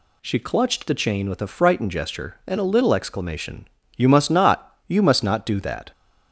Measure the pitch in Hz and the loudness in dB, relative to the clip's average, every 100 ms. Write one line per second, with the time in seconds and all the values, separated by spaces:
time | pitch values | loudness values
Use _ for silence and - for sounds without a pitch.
0 | _ _ - 123 - 208 254 - - 143 | _ _ -4 -4 -2 0 0 -2 -4 -2
1 | 120 101 98 92 101 - 175 185 104 85 | 0 0 -2 -4 -8 2 2 2 -4 -4
2 | 71 - 67 - - 196 190 214 247 98 | -6 -8 -12 -14 -8 -4 0 2 2 0
3 | - - 87 76 - - - _ _ - | -2 -8 -6 -6 -10 -14 -18 _ _ 0
4 | 127 139 - 165 185 85 - _ _ 180 | 4 4 4 2 4 2 -4 _ _ 2
5 | 185 - 101 107 - 101 - 55 - _ | 4 2 0 -2 -2 -4 -4 -8 -12 _
6 | _ _ _ | _ _ _